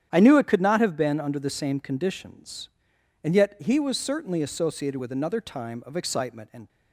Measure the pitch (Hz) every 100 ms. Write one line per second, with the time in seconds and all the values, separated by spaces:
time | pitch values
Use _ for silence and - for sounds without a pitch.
0 | _ 165 226 294 - 175 196 220 220 151
1 | 151 147 147 143 139 - 143 139 - 135
2 | 185 - 87 - - - - _ _ _
3 | _ _ 156 190 202 - 147 285 285 220
4 | - 302 277 175 143 - 165 - 143 135
5 | 123 131 156 226 - 135 117 117 123 160
6 | - - 127 117 110 123 104 _ _